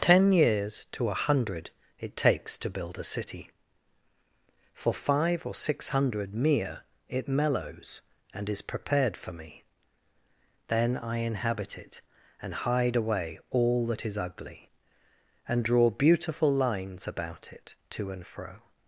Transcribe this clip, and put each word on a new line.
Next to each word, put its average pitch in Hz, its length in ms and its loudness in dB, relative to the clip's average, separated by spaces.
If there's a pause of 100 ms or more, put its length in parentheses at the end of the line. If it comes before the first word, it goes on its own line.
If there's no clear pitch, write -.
Ten 190 300 8
years 110 640 4
to 117 160 0
a 98 40 -2
hundred 104 560 0 (300)
it 104 180 -8
takes - 400 2
to 101 140 -4
build 87 260 -8
a 90 60 -8
city, - 480 -8 (1200)
for - 220 0
five 160 500 0
or 104 80 -6
six - 360 -4
hundred 107 440 0
mere 113 480 0 (260)
it 127 220 -6
mellows, 135 720 -2 (320)
and 101 160 -4
is 104 120 -2
prepared 127 560 0
for - 160 -10
me; 80 320 -14 (1040)
then 117 260 2
I 117 220 -2
inhabit 117 600 -2
it, - 240 -14 (400)
and 95 140 -6
hide 123 400 0
away 104 440 0 (120)
all 120 360 2
that 113 180 -2
is 104 120 -2
ugly, 90 520 -8 (800)
and 120 160 2
draw 120 240 6
beautiful 147 640 2
lines 98 520 -2
about 82 460 -6
it - 240 -18 (140)
to 98 220 -4
and 92 140 -8
fro. - 360 -12 (260)